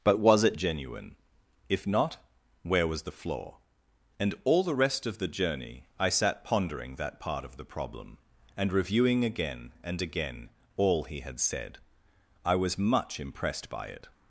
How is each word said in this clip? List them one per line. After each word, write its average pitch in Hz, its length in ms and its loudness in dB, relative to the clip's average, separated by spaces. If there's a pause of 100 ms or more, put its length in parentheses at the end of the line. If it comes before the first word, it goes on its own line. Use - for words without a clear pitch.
But 104 160 6
was 107 240 8
it 110 120 4
genuine? 67 600 -6 (540)
If 95 160 0
not, 113 320 0 (460)
where 85 240 4
was 80 160 -4
the - 80 -10
flaw? - 460 -8 (640)
And 202 240 0
all 165 200 4
the 175 120 -2
rest 131 300 0
of 107 120 -4
the 92 100 -2
journey 67 560 -4 (160)
I 95 100 2
sat - 340 0
pondering 76 520 -2
that 73 240 -6
part 71 260 -6
of 67 120 -16
the 67 80 -12
problem, 57 520 -10 (380)
and 98 160 0
reviewing 113 520 4
again 69 480 -4 (120)
and 87 180 -4
again 69 480 -6 (280)
all 92 260 4
he 69 180 -8
had 65 180 -10
said. - 400 -6 (680)
I 90 100 4
was 92 220 0
much 104 420 0
impressed 71 500 -6
by 53 180 -8
it. 50 200 -14 (240)